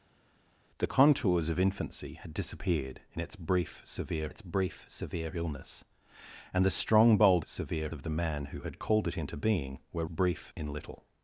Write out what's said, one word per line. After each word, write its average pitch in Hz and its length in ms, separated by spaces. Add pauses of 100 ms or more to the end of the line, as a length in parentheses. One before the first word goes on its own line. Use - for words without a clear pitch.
(800)
The 90 80
contours 95 600
of 80 100
infancy 82 540
had 78 200
disappeared 76 680 (120)
in 85 80
its - 140
brief 87 480
severe 78 480
its - 140
brief 92 460
severe 82 460
illness, 80 520 (680)
and 92 140
the 95 40
strong 113 460
bold 92 300
severe 78 500
of 71 80
the 82 80
man 78 360
who 71 160
had 80 180
called 107 280
it 82 80
into 78 220
being 73 420 (140)
were 82 120
brief 87 500
in 78 120
little. 73 380 (180)